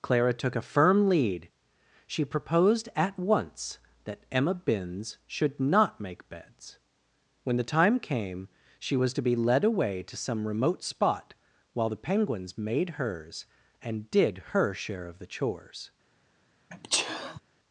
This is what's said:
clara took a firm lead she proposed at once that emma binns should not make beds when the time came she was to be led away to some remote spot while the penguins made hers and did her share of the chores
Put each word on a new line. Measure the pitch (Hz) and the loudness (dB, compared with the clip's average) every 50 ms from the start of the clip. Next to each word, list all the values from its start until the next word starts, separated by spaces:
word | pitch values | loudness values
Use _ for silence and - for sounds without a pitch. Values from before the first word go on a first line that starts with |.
clara | - - 131 120 120 123 123 | 0 2 2 2 4 2 0
took | - - 127 120 | 0 -2 -2 -2
a | 120 | -2
firm | - - - 147 151 180 196 208 208 196 | -6 0 4 6 6 6 6 6 4 4
lead | 185 160 127 104 90 85 82 - _ _ _ _ _ _ _ _ _ - _ | 4 4 4 2 0 -4 -8 -14 _ _ _ _ _ _ _ _ _ -20 _
she | - - - 147 | -8 -4 -4 -2
proposed | 127 - 147 - - 160 170 180 202 233 226 - - - | -2 -2 -6 -2 2 4 4 6 6 4 2 -2 -6 -2
at | 156 170 196 196 | 0 0 0 -2
once | - 180 196 214 143 90 78 - - - - - - _ _ _ _ _ | -4 0 2 2 2 0 -4 -10 -12 -12 -12 -12 -14 _ _ _ _ _
that | 110 104 - _ _ | -10 -10 -10 _ _
emma | - 127 135 165 190 | 0 0 2 2 0
binns | 180 _ - 113 101 92 90 87 95 110 - - _ _ | 0 _ 0 0 0 0 -4 -6 -6 -8 -10 -12 _ _
should | _ - - 151 143 139 - | _ -2 0 0 0 0 0
not | 131 139 170 208 214 - - - | 0 4 4 4 4 2 0 -8
make | 104 92 92 - - _ | -10 -10 -10 -12 -14 _
beds | - 82 - - - _ - - - _ _ _ _ _ _ _ _ _ _ _ _ _ _ | -16 -16 -16 -18 -20 _ -20 -20 -20 _ _ _ _ _ _ _ _ _ _ _ _ _ _
when | 131 123 | -2 0
the | 123 117 | 0 -2
time | - 151 156 170 202 240 247 | 0 2 4 4 4 4 0
came | - - 147 117 104 95 90 92 95 - _ _ _ _ _ _ | 0 -2 -2 -2 -2 -4 -6 -8 -10 -12 _ _ _ _ _ _
she | - - 131 | -4 -2 0
was | 127 127 123 - | 2 2 2 0
to | - | 0
be | 120 123 120 | 0 2 2
led | 117 117 120 123 139 175 | 2 2 4 4 4 4
away | 226 226 196 131 104 95 92 92 | 2 2 2 0 0 -2 -4 -8
to | - - | -10 -12
some | - - - 120 110 107 107 | -10 -6 -4 -4 -2 -2 -2
remote | 107 110 123 156 185 - - | -2 0 0 0 0 -2 -8
spot | - - _ 214 165 110 - - _ - _ _ _ _ _ _ _ _ | -12 -2 _ 0 0 0 -2 -8 _ -20 _ _ _ _ _ _ _ _
while | 120 113 | -2 0
the | 113 110 | 0 -2
penguins | - - - 190 214 214 151 117 95 92 92 - | -4 -4 -2 0 0 0 0 -2 -6 -6 -10 -8
made | - 107 107 117 143 180 180 | -6 -4 -2 0 -2 -2 -2
hers | 147 - 135 113 92 82 78 78 - - - _ _ _ _ _ _ _ | -4 -4 -4 -4 -4 -6 -10 -14 -16 -16 -16 _ _ _ _ _ _ _
and | - 123 110 110 107 _ | -8 -6 -6 -6 -8 _
did | - 202 170 113 92 | 2 2 4 2 0
her | 90 - - - 202 151 104 95 | -6 -14 -2 0 2 2 2 0
share | - - - 101 90 87 | -4 -8 -8 -8 -8 -8
of | 85 87 | -10 -12
the | 92 98 | -14 -16
chores | - - - 143 120 92 82 - - - - - - _ _ _ _ _ _ _ _ _ _ _ _ _ _ _ _ - - - - - - - - 156 156 - - - - _ _ _ _ _ _ | -14 -6 -2 -2 -2 -2 -4 -12 -18 -16 -16 -18 -18 _ _ _ _ _ _ _ _ _ _ _ _ _ _ _ _ -20 -18 -4 -2 -2 -2 -2 -4 -8 -10 -10 -12 -14 -16 _ _ _ _ _ _